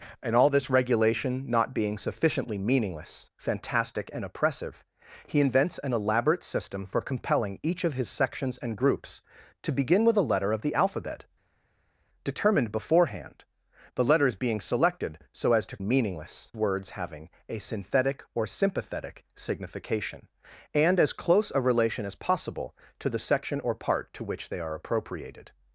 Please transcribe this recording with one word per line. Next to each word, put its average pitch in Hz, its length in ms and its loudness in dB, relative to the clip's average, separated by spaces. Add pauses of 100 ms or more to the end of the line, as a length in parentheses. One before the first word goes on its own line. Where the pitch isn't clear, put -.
(240)
And 117 120 0
all 131 140 8
this 139 220 2
regulation 127 760 2
not 120 280 0
being 107 240 0
sufficiently 123 580 -2
meaningless, 98 800 -2
fantastic, 113 760 -2
and 110 140 -6
oppressive, 98 580 -4 (440)
he 151 120 2
invents 139 380 4
an 131 160 -2
elaborate 117 500 2
system 98 440 -6
for 117 160 -2
compelling 123 580 -2
each 175 220 -2
of 160 100 0
his 127 160 -4
sections - 480 -2
and 113 220 -6
groups 120 420 0 (400)
to - 100 -2
begin 139 320 2
with 226 140 4
a 170 80 2
letter 101 280 2
of 107 100 -2
the 147 100 -2
alphabet, 123 520 -2 (1000)
determined 139 480 2
beforehand, 110 720 0 (500)
the 127 100 0
letters 131 300 4
being 113 260 -2
selected 120 600 -2 (120)
so 120 220 0
as 110 140 4
to 101 120 -12
meaningless 98 760 -2
words 98 360 -2
having 80 400 -10 (180)
"a 113 80 -6
synthetic 123 680 -2 (120)
or 113 100 0
sympathetic - 800 -2 (100)
signification," - 920 -6 (460)
and 170 240 4
as 151 160 4
close 202 380 2
a 135 100 2
relation 117 420 2
as 98 100 -6
possible 85 640 -4 (220)
to 139 100 -2
the 113 100 -2
section 147 420 0
or 117 140 0
part - 380 -2
to - 100 -10
which 98 280 -6
they 92 100 -4
are 80 140 -4
appropriated. 80 760 -6 (240)